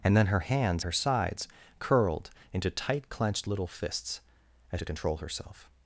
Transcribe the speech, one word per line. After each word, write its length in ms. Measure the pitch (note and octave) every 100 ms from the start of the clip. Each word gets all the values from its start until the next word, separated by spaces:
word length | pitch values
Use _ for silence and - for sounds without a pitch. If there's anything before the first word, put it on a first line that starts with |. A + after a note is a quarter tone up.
And 140 | F#2+ G#2
then 100 | G2+
her 140 | G2
hands 420 | - C3+ A2+ E2+
her 80 | F2
sides 560 | - C#3+ B2+ E2+ - - - - -
curled 500 | - C3 G2 D#2+ - - -
into 180 | F#2 F2+
tight 400 | - - C#3+ -
clenched 380 | - G#2+ G2+ -
little 220 | G2+ F2
fists 520 | - E2+ - - - _ _ _ _ -
as 100 | F2+
to 60 |
control 340 | F#2 D#2 E2+ D#2
herself. 520 | D2 - - - - _